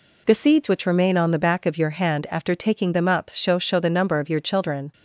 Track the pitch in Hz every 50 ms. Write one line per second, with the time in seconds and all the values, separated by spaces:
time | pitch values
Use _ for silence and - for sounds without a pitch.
0 | _ _ _ _ _ - 220 - - 294 302 311 - - 190 - - 190 175 180
1 | 180 190 185 180 170 170 165 156 175 170 175 180 - 175 156 165 160 151 151 170
2 | 190 170 151 147 - - - 165 - - 175 - - 220 214 - 196 180 170 180
3 | 170 185 185 165 - - - - - 190 175 180 - - - 180 175 170 170 175
4 | 170 160 165 147 143 - 160 151 - - - 196 185 170 143 139 139 143 _ _